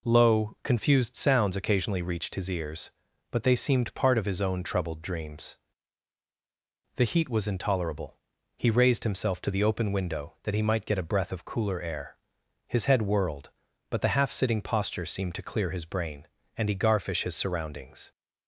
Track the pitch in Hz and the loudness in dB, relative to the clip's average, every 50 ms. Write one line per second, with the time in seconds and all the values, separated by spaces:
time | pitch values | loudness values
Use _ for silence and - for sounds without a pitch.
0 | _ 117 117 120 120 117 110 110 107 107 - _ _ - 127 110 - 147 143 131 | _ 4 6 6 6 6 6 2 0 -2 -8 _ _ 0 0 0 4 4 4 4
1 | 120 - - - - 143 135 123 107 98 90 95 - - 104 95 - - 101 92 | 4 0 0 2 2 4 4 4 2 2 0 -2 0 2 2 2 2 0 -2 -2
2 | 87 87 87 85 - - - 101 92 92 92 85 78 76 80 - - - _ _ | -2 -2 -2 -4 -4 -4 -4 -4 -2 -2 -2 -4 -4 -6 -6 -8 -10 -10 _ _
3 | _ _ _ _ _ _ - 117 - 131 123 123 - - 139 127 120 - _ - | _ _ _ _ _ _ -4 0 2 4 4 4 4 2 2 2 0 -2 _ 0
4 | - 131 127 113 95 101 95 90 98 95 92 90 87 - - 95 82 85 82 78 | 0 2 2 2 0 0 -2 0 0 0 0 -2 -2 -2 -2 -2 -2 -2 -6 -8
5 | 80 - 90 82 78 76 76 76 - - - _ _ _ _ _ _ _ _ _ | -6 -6 -6 -6 -6 -8 -8 -8 -10 -10 -10 _ _ _ _ _ _ _ _ _
6 | _ _ _ _ _ _ _ _ _ _ _ _ _ _ _ _ _ _ _ - | _ _ _ _ _ _ _ _ _ _ _ _ _ _ _ _ _ _ _ 0
7 | 123 - - 170 160 139 120 110 101 104 98 87 - 107 98 92 87 82 76 76 | 0 2 2 0 0 2 0 0 0 0 -2 -2 0 -2 0 0 0 -4 -4 -6
8 | 76 - _ _ _ _ _ _ _ _ _ _ - 117 107 120 127 127 120 - | -10 -10 _ _ _ _ _ _ _ _ _ _ 0 2 4 6 4 4 4 2
9 | - 113 98 - - 104 90 - - 107 95 95 101 107 110 - 113 101 98 98 | 0 0 0 0 0 0 -2 -2 -4 -2 0 2 2 2 2 0 -2 0 0 0
10 | 95 85 80 76 76 76 _ _ _ 107 101 107 107 107 110 113 - - 104 92 | 0 -2 -4 -6 -6 -10 _ _ _ -2 -2 0 2 2 0 0 0 -2 -2 -2
11 | 87 82 104 98 90 - 92 90 - - - 123 110 101 92 85 85 85 78 73 | 0 0 0 -2 0 -2 -6 -10 -8 -6 -4 -2 -2 -2 -2 -4 -4 -6 -6 -6
12 | 71 - - _ _ _ _ _ _ _ _ _ _ _ - 120 - - 135 120 | -8 -12 -16 _ _ _ _ _ _ _ _ _ _ _ 0 0 2 4 2 2
13 | 107 98 104 101 95 82 73 69 - - _ _ _ _ _ _ _ _ - 110 | 2 2 2 2 2 0 -4 -6 -12 -18 _ _ _ _ _ _ _ _ -4 0
14 | - 107 98 - 139 - - - 135 113 117 107 - - - 107 101 - - 90 | 0 0 2 0 0 0 2 0 2 2 0 -2 0 0 0 0 0 -2 -4 -4
15 | 85 - - - 95 87 87 - - - - 113 98 85 80 85 82 - - 92 | -4 -2 -2 -2 -2 -2 -4 -6 -10 -4 -2 -2 -2 -2 -2 -4 -6 -4 -4 -4
16 | 85 80 73 71 - _ _ _ _ _ _ - 110 107 101 92 - 110 110 104 | -4 -4 -8 -12 -16 _ _ _ _ _ _ -4 -2 -2 0 0 2 2 2 2
17 | - - 110 - - - - - - 98 87 85 80 76 73 71 65 69 76 - | 0 -2 -4 -2 -2 0 0 0 0 0 -2 -2 -4 -6 -8 -10 -14 -14 -12 -14
18 | - - _ _ _ _ _ _ _ | -14 -14 _ _ _ _ _ _ _